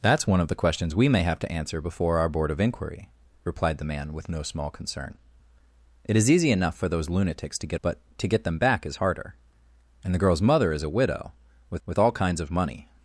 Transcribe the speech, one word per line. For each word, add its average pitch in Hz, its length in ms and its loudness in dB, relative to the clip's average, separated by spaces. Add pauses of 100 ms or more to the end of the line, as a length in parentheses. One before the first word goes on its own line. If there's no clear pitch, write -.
"That's 127 240 2
one 92 140 4
of 85 80 2
the - 80 -2
questions 85 400 0
we 120 140 4
may 113 120 4
have 82 180 0
to - 120 -6
answer 80 280 -4
before 82 380 0
our 80 120 2
Board 78 200 0
of 76 100 -4
Inquiry," - 500 -2 (340)
replied 82 340 -2
the 76 80 -10
man 76 280 -6
with 78 160 -10
no 82 120 -6
small 73 300 -8
concern. - 480 -12 (840)
"It 107 100 0
is 110 120 6
easy 165 220 4
enough 90 260 2
for 92 140 -4
those 82 180 -2
lunatics 87 520 -2
to - 80 -8
get 80 140 -6
but - 200 -4 (180)
to - 80 -4
get 107 160 0
them 85 160 -2
back 127 260 2
is 71 120 -8
harder. 87 400 -4 (680)
And 90 120 0
the 87 80 2
girl's 87 180 4
mother 113 320 4
is 76 100 -2
a 76 60 -4
widow, - 440 -2 (360)
with - 160 -8
with 87 140 -2
all 113 140 6
kinds 90 280 0
of 76 100 -6
money." 85 400 -2 (140)